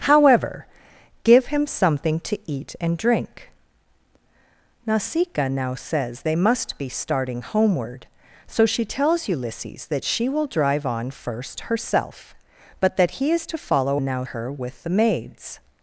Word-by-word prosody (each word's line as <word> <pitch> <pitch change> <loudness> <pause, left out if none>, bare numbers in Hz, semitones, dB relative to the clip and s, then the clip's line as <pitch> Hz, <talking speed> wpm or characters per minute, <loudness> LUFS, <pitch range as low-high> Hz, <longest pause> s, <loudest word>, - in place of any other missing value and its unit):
However, 290 -4 +6 0.6
give 245 +2 +8
him 295 0 0
something 160 - +1
to 210 - -4
eat 145 -2 -6
and 170 0 0
drink." 240 - -1 1.4
Nausicaa 220 - 0
now 130 -1 -2
says 130 -4 -4
they 160 0 0
must 220 +8 +1
be 140 - -5
starting 125 -1 -3
homeward; 150 - 0 0.4
so 225 - +4
she 230 +1 0
tells 310 +8 0
Ulysses 125 - -5
that 145 -3 -3
she 240 +3 0
will 305 +1 -1
drive 145 - 0
on 120 0 -3
first 125 -2 -8
herself, 230 0 -2 0.5
but 185 0 +2
that 180 -2 +4
he 275 +3 -1
is 335 0 +1
to 320 - -5
follow 140 - 0
now 130 -2 -2
her 120 -1 -6
with 125 -3 -8
the 170 - -5
maids. 220 +4 -1
170 Hz, 145 wpm, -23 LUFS, -, 1.4 s, give